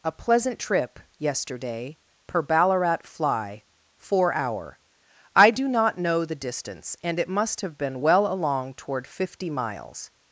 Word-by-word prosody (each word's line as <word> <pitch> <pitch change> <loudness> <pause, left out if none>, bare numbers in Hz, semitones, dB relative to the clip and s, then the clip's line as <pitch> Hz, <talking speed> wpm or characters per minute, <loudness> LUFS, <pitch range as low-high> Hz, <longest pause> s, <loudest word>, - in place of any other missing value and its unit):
A 160 - -1
pleasant 235 +7 +1
trip, 180 - -1 0.2
yesterday, 130 -2 -4 0.3
per 175 -2 0
Ballarat 170 +2 +3
Fly. 110 -9 -3 0.3
Four 185 -3 +1
hour. - - -4 0.6
I 205 +3 +12
do 265 +4 -2
not 225 -5 +2
know 170 -1 +1
the 160 0 -5
distance, 130 -4 -8
and 170 0 -2
it 170 - -1
must 205 +4 -1
have 180 -7 -7
been 135 -3 -5
well 185 +8 +5
along 135 -7 -2
toward 130 -2 -6
fifty 185 -1 -6
miles. 120 -8 -7
165 Hz, 145 wpm, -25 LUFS, 135-190 Hz, 0.6 s, I